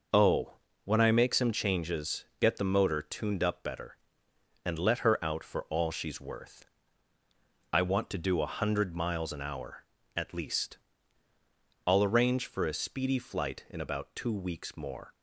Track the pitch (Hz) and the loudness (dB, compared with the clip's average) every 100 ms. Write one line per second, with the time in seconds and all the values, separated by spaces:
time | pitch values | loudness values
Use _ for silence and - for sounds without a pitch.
0 | _ 104 101 76 64 - _ _ - 110 | _ 6 6 4 0 -12 _ _ 0 4
1 | 113 113 127 - 123 104 104 90 82 82 | 6 6 4 2 0 0 0 0 0 -4
2 | 76 - - _ 113 - 98 98 95 76 | -4 -8 -12 _ 2 2 2 4 4 2
3 | - - 104 98 87 - 71 64 58 - | -4 -6 -4 0 0 -2 -8 -8 -12 -16
4 | _ _ _ _ _ _ 90 82 98 120 | _ _ _ _ _ _ -6 0 0 2
5 | 117 - 80 78 - - - 80 82 - | 2 2 0 -4 -4 -8 -4 -2 0 -2
6 | 80 - 69 60 76 - - _ _ _ | -6 -8 -10 -10 -12 -20 -20 _ _ _
7 | _ _ _ _ _ _ _ 82 90 98 | _ _ _ _ _ _ _ 0 2 0
8 | - 87 90 87 73 - 107 104 98 82 | 0 -2 0 0 0 -2 0 0 -2 -2
9 | 85 85 80 71 71 69 62 - _ _ | -2 -2 -4 -6 -6 -6 -8 -14 _ _
10 | _ - 82 87 78 - - - _ _ | _ -8 -6 -6 -4 -4 -6 -12 _ _
11 | _ _ _ _ _ _ _ _ - 98 | _ _ _ _ _ _ _ _ 2 4
12 | 101 117 123 127 - - 82 - - - | 4 4 2 0 -4 -2 -2 -2 -6 -4
13 | 131 131 - 92 71 65 - 85 76 71 | -2 -2 -2 -4 -4 -6 -10 -8 -4 -4
14 | - - 120 104 92 82 - - 71 60 | -6 -6 -2 -2 -4 -6 -8 -8 -8 -8
15 | 50 _ | -12 _